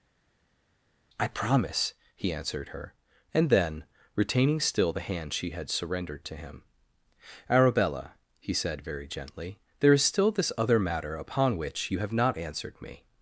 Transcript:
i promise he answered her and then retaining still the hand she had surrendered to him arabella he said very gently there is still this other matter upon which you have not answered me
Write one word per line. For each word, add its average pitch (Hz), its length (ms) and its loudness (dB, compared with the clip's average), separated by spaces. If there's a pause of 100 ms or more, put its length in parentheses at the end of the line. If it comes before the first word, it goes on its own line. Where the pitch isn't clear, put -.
(1200)
i 110 100 0
promise 110 680 0 (220)
he 90 160 -2
answered 76 360 -6
her 73 260 -12 (400)
and 156 160 4
then 80 340 2 (300)
retaining 131 460 2
still 87 320 0
the 90 80 -4
hand 82 320 -6
she 87 180 -4
had 80 200 -8
surrendered 85 540 -6
to - 120 -10
him 78 280 -12 (880)
arabella 113 640 4 (240)
he - 160 -4
said 78 260 -4
very 71 260 -8
gently 80 520 -10 (220)
there 143 120 8
is 143 100 6
still 202 280 2
this 185 260 -2
other 113 220 4
matter 80 380 -2
upon 120 420 0
which - 320 -6
you 90 80 0
have 104 140 -4
not 120 260 2
answered - 420 -8
me - 240 -14 (160)